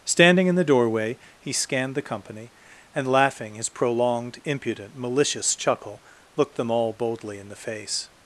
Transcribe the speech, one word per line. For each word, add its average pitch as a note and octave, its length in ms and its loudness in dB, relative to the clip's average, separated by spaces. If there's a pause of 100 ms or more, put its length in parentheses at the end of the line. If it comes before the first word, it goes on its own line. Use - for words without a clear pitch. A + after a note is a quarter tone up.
Standing F3+ 420 6
in F3+ 80 2
the F3+ 80 2
doorway, A#2+ 540 2 (220)
he C#3+ 120 -8
scanned C3 440 -4
the C#3+ 60 -2
company, A2 520 -10 (400)
and C3 180 -2
laughing C3 440 2
his A2 140 -6
prolonged, A#2+ 720 0
impudent, A#2 520 -6
malicious B2+ 600 0
chuckle, A2 480 -4 (320)
looked D3 220 0
them B2 120 -4
all A2+ 240 0
boldly A2+ 460 -6
in G2+ 100 -16
the G#2 60 -16
face. - 560 -8 (140)